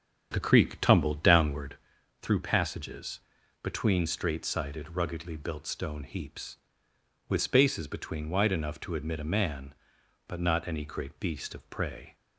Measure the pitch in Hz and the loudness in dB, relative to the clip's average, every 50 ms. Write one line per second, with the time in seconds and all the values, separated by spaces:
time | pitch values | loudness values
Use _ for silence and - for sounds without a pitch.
0 | _ _ _ _ _ _ - 92 - - - 120 87 - - - - - 113 90 | _ _ _ _ _ _ -6 -4 2 6 6 6 6 6 -2 0 6 8 8 8
1 | 73 76 76 73 - 95 85 85 76 73 71 71 69 69 - - _ _ _ _ | 6 2 -2 4 6 8 8 8 8 4 0 -4 -6 -8 -12 -16 _ _ _ _
2 | _ _ _ _ - - 107 90 - - - 98 85 - - 85 76 67 60 - | _ _ _ _ -2 0 0 0 2 0 0 0 0 0 -4 -8 -10 -10 -12 -12
3 | - - - - _ _ _ _ _ _ _ _ - 98 - - - 110 95 90 | -12 -12 -14 -14 _ _ _ _ _ _ _ _ -8 -8 -6 0 2 2 4 4
4 | 85 80 - - - 85 80 80 - - - 82 76 71 71 76 71 78 80 87 | 2 0 -2 -2 -2 -2 -2 -2 -6 -4 -4 -4 -4 -4 -6 -8 -10 -6 -2 -2
5 | 85 80 85 80 - 85 82 76 71 82 78 76 - - - - - 80 76 76 | -2 -2 -4 -8 -6 -8 -8 -6 -6 -6 -6 -6 -8 -10 -8 -6 -6 -6 -6 -8
6 | 71 - - 92 - 73 _ - - - - _ _ _ _ _ _ _ _ _ | -10 -8 -8 -8 -8 -8 _ -14 -14 -14 -16 _ _ _ _ _ _ _ _ _
7 | _ _ _ _ _ _ 101 87 - - - 127 143 131 - - 78 73 - 78 | _ _ _ _ _ _ -2 -2 -2 4 4 4 4 4 0 -4 -8 -8 -8 -10
8 | - - 82 78 76 80 90 95 104 107 95 82 76 76 78 - - - 85 76 | -8 -6 -6 -6 -4 -2 0 2 2 2 0 0 -2 -4 -6 -8 -6 -6 -6 -4
9 | 69 80 80 73 76 78 92 110 101 80 71 69 67 69 - _ _ _ _ _ | -4 -4 -4 -4 -2 -2 0 0 0 -2 -4 -6 -10 -14 -16 _ _ _ _ _
10 | _ _ _ _ _ - 90 87 87 87 82 85 - 90 82 76 76 76 - 78 | _ _ _ _ _ -10 -6 -2 0 2 2 0 0 -4 -4 -4 -6 -6 -6 -6
11 | 71 73 - _ - 90 78 69 - - - 71 - _ - - 90 73 58 58 | -8 -8 -8 _ -4 -4 -4 -4 -8 -10 -12 -14 -14 _ -6 -4 -4 -4 -4 -10
12 | - - _ _ _ _ _ | -16 -18 _ _ _ _ _